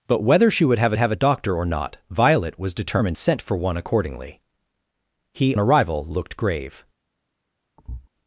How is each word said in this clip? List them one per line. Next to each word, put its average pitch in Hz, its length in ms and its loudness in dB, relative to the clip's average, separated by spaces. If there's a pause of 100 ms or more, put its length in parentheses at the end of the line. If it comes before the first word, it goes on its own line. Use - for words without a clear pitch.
But - 160 0
whether 175 260 4
she - 160 2
would 120 140 2
have 110 180 2
have 113 140 2
a 107 120 -2
doctor 131 320 0
or 87 100 -2
not, 78 320 -4 (140)
Violet 117 480 2
was 95 140 -6
determined 95 440 -2
sent 147 260 0
for - 140 -4
one 87 220 -2
accordingly. 73 640 -6 (920)
He, 135 240 0
arrival, 101 480 2
looked 80 300 -6
grave. 78 480 -6 (1400)